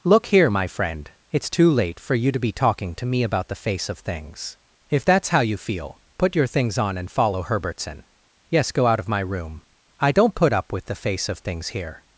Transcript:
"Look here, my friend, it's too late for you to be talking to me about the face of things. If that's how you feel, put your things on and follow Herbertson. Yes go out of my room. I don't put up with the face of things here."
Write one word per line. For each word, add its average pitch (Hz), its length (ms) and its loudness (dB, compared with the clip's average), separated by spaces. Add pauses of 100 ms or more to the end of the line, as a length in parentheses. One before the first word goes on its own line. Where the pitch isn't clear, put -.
"Look 202 220 6
here, 180 240 4
my 98 160 0
friend, 82 460 -6 (200)
it's - 160 -2
too 170 220 4
late 107 300 2
for - 160 -2
you 123 160 2
to 127 80 -4
be 113 120 -2
talking 101 440 0
to - 100 -8
me 127 160 0
about 101 280 -2
the - 60 -6
face 98 320 -4
of 95 120 -6
things. - 580 -10 (320)
If 143 160 0
that's 185 240 2
how 160 120 2
you 110 160 0
feel, 85 420 -8 (180)
put 185 180 0
your 143 120 2
things 123 320 0
on 98 180 -2
and 90 140 -8
follow 101 320 0
Herbertson. 82 600 -4 (460)
Yes 156 220 0
go 127 160 2
out 113 140 4
of 90 80 -8
my 104 100 0
room. 87 440 -6 (360)
I 143 140 2
don't 214 220 4
put 147 180 4
up 98 180 -2
with 95 140 -6
the 101 100 -6
face - 320 -4
of 92 120 -4
things 85 300 -8
here." 82 360 -10 (120)